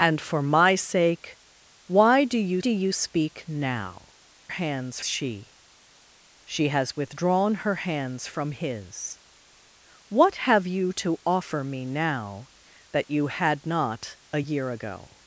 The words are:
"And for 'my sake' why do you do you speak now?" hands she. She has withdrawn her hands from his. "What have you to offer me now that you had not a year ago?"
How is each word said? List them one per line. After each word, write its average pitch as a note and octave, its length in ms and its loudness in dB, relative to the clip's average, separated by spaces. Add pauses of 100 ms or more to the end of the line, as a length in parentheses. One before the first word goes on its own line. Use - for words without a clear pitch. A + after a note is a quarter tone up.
"And D#3+ 180 4
for - 220 -2
'my D#3+ 320 6
sake' E3+ 640 0 (480)
why A3+ 400 6
do A#3+ 140 0
you F#3 200 0
do A#3+ 140 0
you F#3+ 200 2
speak - 600 -2
now?" B2 640 -4 (340)
hands C3+ 560 -4
she. A2+ 480 -6 (920)
She D3 240 0
has C3+ 280 0
withdrawn F3+ 600 0
her G3 180 -2
hands C#3 520 -4
from D3 260 -4
his. A#2 680 -8 (920)
"What B3+ 280 4
have G#3 300 2
you F#3 260 -2
to - 340 -2
offer F3 360 -2
me C3+ 220 -6
now B2+ 640 -4 (420)
that D3 200 -2
you D3 160 2
had D3+ 400 0
not C#3+ 500 -2 (160)
a D3+ 80 -2
year C#3 320 -2
ago?" G#2+ 460 -10 (100)